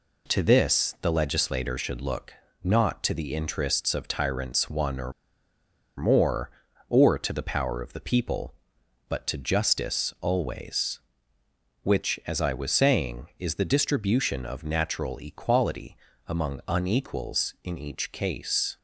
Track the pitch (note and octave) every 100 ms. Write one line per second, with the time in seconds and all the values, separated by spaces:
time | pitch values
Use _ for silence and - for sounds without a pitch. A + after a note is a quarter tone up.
0 | _ _ - - E2+ B2 D#2 - - -
1 | F2 D#2+ D2 D#2 - C2 B1+ B1+ - B1+
2 | C2+ B1+ - - _ _ F2+ A2 G#2 -
3 | - E2 D2 D2 D#2 - C#2 - - D2+
4 | - - C#2+ C2 B1+ B1 - D2+ D2 C2
5 | B1+ - _ _ _ _ _ _ _ -
6 | E2+ B2+ D#2 A1+ B1 - _ _ _ A#2+
7 | C#3 C#2+ - C#2+ - D2 B1+ A#1+ A#1 -
8 | - B2 - A1 A1 - _ _ _ _
9 | _ D2 - C#2+ C2+ F#2+ A2 - A1+ -
10 | - - F2+ F#2 C2+ - - - - -
11 | _ _ _ _ _ _ _ _ G2 G2
12 | - - - E2 D2+ B1+ C#2 - C#3 A2+
13 | B1+ A#1+ C2+ _ F2 - F2 C#3+ - C#3
14 | G2 A#2+ - C#2 A#1 C2 D2+ D#2+ D#2+ -
15 | C#2 A#1 D2+ - - B2 G2+ - - -
16 | - _ - E2 D2+ C2+ - F2 F2+ A#2
17 | - C2 A1+ G#1+ - - F2+ E2 D2 C#2+
18 | - - F#2+ C#2 - - - -